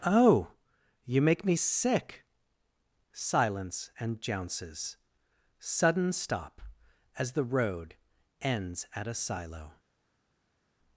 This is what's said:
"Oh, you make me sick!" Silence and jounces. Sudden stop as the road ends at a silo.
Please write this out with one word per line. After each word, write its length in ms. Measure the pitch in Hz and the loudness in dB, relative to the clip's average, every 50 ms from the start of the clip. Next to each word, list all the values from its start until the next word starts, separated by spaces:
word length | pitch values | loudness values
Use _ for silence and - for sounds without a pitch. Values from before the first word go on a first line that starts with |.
| - | 2
"Oh, 500 | 180 196 226 247 233 151 104 85 - - _ _ _ _ _ _ _ _ _ _ | 4 6 8 8 8 8 6 4 -2 -14 _ _ _ _ _ _ _ _ _ _
you 160 | - 123 135 | 0 2 4
make 240 | 143 160 170 - - | 6 6 4 4 2
me 100 | 196 175 | 0 2
sick!" 720 | 165 - - - - - 247 247 170 - - - - _ _ _ _ _ _ _ _ _ _ _ _ _ _ _ _ _ _ | 2 2 0 0 0 2 2 2 0 -2 -4 -20 -20 _ _ _ _ _ _ _ _ _ _ _ _ _ _ _ _ _ _
Silence 760 | _ - - - - 151 123 107 98 98 95 90 - - - - _ - | _ -8 -6 0 2 2 2 2 0 -4 -6 -6 -8 -10 -10 -12 _ -6
and 220 | 117 113 113 110 | -4 -4 -4 -4
jounces. 760 | - - 104 95 90 87 - - 90 80 78 - - - - _ _ _ _ _ _ _ _ _ _ _ _ _ | -4 -6 -4 -4 -4 -6 -8 -8 -8 -10 -10 -10 -10 -10 -12 _ _ _ _ _ _ _ _ _ _ _ _ _
Sudden 540 | - - - - 180 165 165 185 180 180 180 | -8 -6 -2 2 2 2 2 2 0 0 -2
stop 480 | - - - 117 92 80 - _ - - - - _ _ _ _ _ _ _ _ | -4 -4 -4 -6 -6 -6 -12 _ -18 -18 -18 -18 _ _ _ _ _ _ _ _
as 160 | - 131 123 127 | -6 -6 -2 -2
the 100 | 156 135 | -2 -2
road 520 | 120 131 131 120 104 92 85 82 82 - _ _ _ _ _ _ _ _ _ | 0 0 0 0 0 -2 -6 -8 -12 -16 _ _ _ _ _ _ _ _ _
ends 460 | - 135 127 107 95 90 87 - - _ - | -4 -2 -2 -2 -4 -6 -6 -8 -10 _ -10
at 120 | 104 107 | -8 -6
a 60 | 117 117 | -6 -6
silo. 600 | - - - 104 87 85 80 80 80 78 76 - _ _ _ _ _ _ _ _ _ _ _ _ _ _ _ _ _ _ _ _ _ _ _ _ | -6 -4 -4 -6 -6 -6 -10 -12 -14 -14 -16 -20 _ _ _ _ _ _ _ _ _ _ _ _ _ _ _ _ _ _ _ _ _ _ _ _